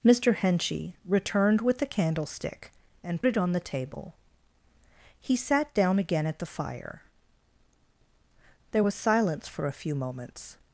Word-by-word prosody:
Mister 240 0 +7
Henchy 180 -2 0
returned 200 +2 +3
with 250 +1 +2
the 285 - 0
candlestick 160 - -3 0.3
and 175 -1 -4
it 250 -3 +3
on 180 -4 +2
the 180 - 0
table. 145 +4 -8 1.0
He 260 -2 +1
sat 290 +3 +1
down 195 -2 +4
again 170 -6 0
at 155 0 -4
the 175 - -5
fire. - - -9 1.7
There 215 -1 +4
was 205 -1 +2
silence 215 -8 +1
for - - -5
a 140 - -7
few 150 -2 -3
moments. 130 -2 -8
190 Hz, 140 wpm, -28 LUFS, 160-225 Hz, 1.7 s, Mister